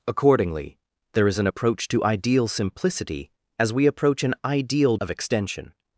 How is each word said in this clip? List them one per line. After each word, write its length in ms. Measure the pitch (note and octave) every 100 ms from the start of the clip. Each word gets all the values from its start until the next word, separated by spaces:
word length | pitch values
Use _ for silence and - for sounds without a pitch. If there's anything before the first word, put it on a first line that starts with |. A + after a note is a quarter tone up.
| -
Accordingly 680 | - C#3+ B2+ F2+ D#2 C#2+ _ _ _ _
there 140 | A2 G2+
is 100 | G2
an 100 | G2
approach 420 | - A#2 A2 -
to 160 | A#2
ideal 440 | G#2+ G#2+ A#2 B2+ A2+
simplicity 840 | - G2 - F#3 - G2+ D2 C#2 _ _ -
as 160 | A2+
we 140 | A#2+ C#3+
approach 340 | - D3 C#3
an 120 | C3 B2+ C3
ideal 500 | C#3+ B2+ C#3+ C#3 A2
of 100 | F2
extension. 640 | E2 - A2 G2 - - _ _